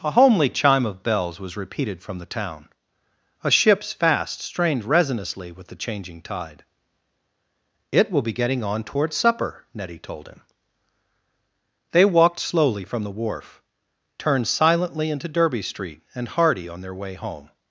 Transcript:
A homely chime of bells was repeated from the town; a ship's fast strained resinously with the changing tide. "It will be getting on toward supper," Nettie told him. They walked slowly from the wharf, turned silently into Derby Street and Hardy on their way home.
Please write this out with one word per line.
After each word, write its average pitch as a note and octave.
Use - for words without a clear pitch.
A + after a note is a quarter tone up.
A D3+
homely G3+
chime C3+
of F#2+
bells F#2
was F#2
repeated G2+
from F#2+
the F2
town; F2+
a D3
ship's -
fast -
strained D#3
resinously A2+
with E2+
the -
changing E2+
tide. E2
"It F#3
will D#3
be A2+
getting B2
on G#2+
toward D3+
supper," A3+
Nettie F2
told D#2+
him. -
They F3+
walked E3+
slowly C3
from G#2+
the G2+
wharf, G#2
turned C3
silently D#3+
into C#3
Derby D3
Street F2
and B2
Hardy B2+
on F2
their F#2+
way F#2+
home. E2+